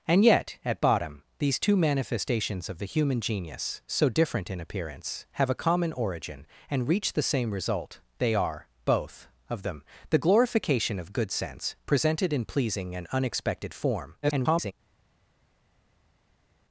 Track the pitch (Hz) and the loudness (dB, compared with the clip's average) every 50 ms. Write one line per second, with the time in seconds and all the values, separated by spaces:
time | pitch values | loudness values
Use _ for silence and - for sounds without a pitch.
0 | _ - 170 190 214 233 180 - - - - - - 120 113 - - 131 117 98 | _ 4 4 6 8 8 6 6 2 -4 -14 -6 -4 -4 -2 2 4 4 4 4
1 | 85 78 73 71 _ _ _ _ 147 139 131 - - 208 208 190 170 151 143 139 | 0 -4 -8 -14 _ _ _ _ 0 0 0 0 2 2 4 4 4 4 2 0
2 | 127 - 123 107 - - 123 113 - - 104 92 - - 90 82 101 95 - 156 | 0 -2 -2 -4 0 0 0 0 0 -2 -4 -4 -4 -6 -6 -6 -6 -2 0 0
3 | 151 143 131 120 - - 110 98 90 80 67 - - - - - _ - - - | 2 2 0 0 0 -2 -2 -2 -4 -6 -8 -8 -8 -8 -8 -10 _ -6 0 2
4 | 156 131 113 160 160 - - 110 87 - 98 87 85 - - 98 85 78 71 - | 2 4 4 2 2 2 0 -4 -4 -2 -6 -6 -6 -6 -4 -4 -4 -4 -8 -8
5 | - - - - - _ _ - 139 123 127 - - 165 175 180 175 165 - - | -10 -10 -10 -10 -14 _ _ 0 0 0 0 0 2 0 2 2 0 -2 -2 -2
6 | 120 98 87 82 80 - 73 69 76 _ - - - - 139 131 123 127 175 214 | -2 -2 -2 -4 -8 -10 -10 -12 -14 _ -20 -20 -8 -4 -2 -2 0 0 0 0
7 | - - - - - - - 131 123 113 101 98 - - 104 90 76 - - - | 0 -2 -2 -2 -2 0 0 0 0 -2 -2 -2 -2 -2 -2 -2 -4 -8 -14 -20
8 | _ _ _ _ 127 117 110 104 92 82 78 73 - _ _ _ _ - 123 98 | _ _ _ _ 0 2 2 2 2 0 -2 -6 -12 _ _ _ _ 2 2 2
9 | 76 76 - - - - _ _ _ _ 120 101 92 101 80 73 _ - - - | 2 -4 -12 -20 -20 -20 _ _ _ _ -6 -4 -4 -6 -6 -6 _ -18 -20 -20
10 | - - - 143 127 165 196 220 247 226 - 220 - - 139 117 - - 107 95 | -2 0 0 2 4 6 6 6 4 4 0 -2 2 2 0 0 0 -2 -2 -4
11 | 85 87 101 - 113 92 - - 92 76 67 - - - - _ _ - 147 131 | -6 -4 -2 -2 -2 -2 -2 -6 -6 -6 -8 -8 -8 -8 -8 _ _ 0 2 2
12 | - 156 156 - 196 165 147 131 110 - - 147 127 110 - 101 92 90 90 90 | 4 0 0 0 0 0 0 -2 -2 -2 -2 0 0 0 -2 -4 -4 -4 -6 -6
13 | 87 - - 131 131 127 - - - 110 92 - - 92 - - - 135 113 92 | -6 -2 -2 0 0 0 -4 -2 -2 -4 -4 -2 -6 -10 -8 -2 -2 -2 0 -2
14 | 71 71 - _ - 147 143 131 127 151 165 170 - 104 - _ _ _ _ _ | -4 -8 -12 _ -2 0 0 0 0 2 0 0 -2 -4 -8 _ _ _ _ _
15 | _ _ _ _ _ _ _ _ _ _ _ _ _ _ _ _ _ _ _ _ | _ _ _ _ _ _ _ _ _ _ _ _ _ _ _ _ _ _ _ _
16 | _ _ _ _ _ _ _ _ _ _ _ _ _ _ | _ _ _ _ _ _ _ _ _ _ _ _ _ _